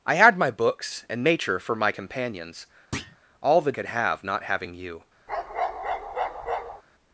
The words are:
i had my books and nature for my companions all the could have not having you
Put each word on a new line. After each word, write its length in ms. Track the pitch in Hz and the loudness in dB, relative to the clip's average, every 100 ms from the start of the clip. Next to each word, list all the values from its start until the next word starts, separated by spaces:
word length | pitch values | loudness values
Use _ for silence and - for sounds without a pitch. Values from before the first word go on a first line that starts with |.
i 120 | - | 0
had 200 | 160 220 | 8 8
my 140 | 185 151 | 8 0
books 560 | 107 117 - - - - | 4 2 2 -10 -12 -8
and 140 | 120 | 0
nature 360 | 139 170 - 92 | 2 2 0 -2
for 160 | - | -2
my 160 | 110 107 | 2 2
companions 800 | - 98 131 123 95 82 - - _ _ - - _ _ _ | 0 -8 -6 -6 -6 -12 -14 -20 _ _ -8 -8 _ _ _
all 200 | 131 170 | 4 4
the 100 | 147 | 4
could 140 | 117 | -2
have 400 | 95 117 107 80 | -4 0 0 0
not 180 | 95 98 | -2 -4
having 320 | - 95 90 | -2 -2 -2
you 300 | 87 90 82 _ _ - - - - - - - - - - - - - - - - _ _ _ | -10 -10 -12 _ _ -8 -8 -6 -4 -4 -4 -6 -6 -8 -6 -6 -6 -6 -6 -8 -16 _ _ _